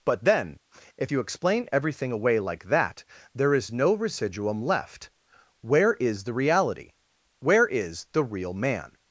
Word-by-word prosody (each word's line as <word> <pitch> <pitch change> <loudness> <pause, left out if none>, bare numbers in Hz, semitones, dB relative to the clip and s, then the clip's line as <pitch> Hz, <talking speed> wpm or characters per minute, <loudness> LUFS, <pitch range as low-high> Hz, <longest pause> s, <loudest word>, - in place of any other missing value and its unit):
"But - - -1
then, - - +2 0.4
if - - -5
you 140 - 0
explain 190 - -1
everything 140 -2 -1
away 115 0 +2
like 100 - -6
that, - - +1 0.3
there 140 +2 +3
is 120 -4 -2
no 135 - +3
residuum 105 - -4
left. - - -3 0.5
Where 150 - +4
is 105 -6 -2
the 120 - -6
reality? 160 +9 +1 0.5
Where 200 - +6
is 80 - -5
the 155 - +2
real 95 -8 -7
man?" 115 - -4
130 Hz, 150 wpm, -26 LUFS, 105-155 Hz, 0.5 s, Where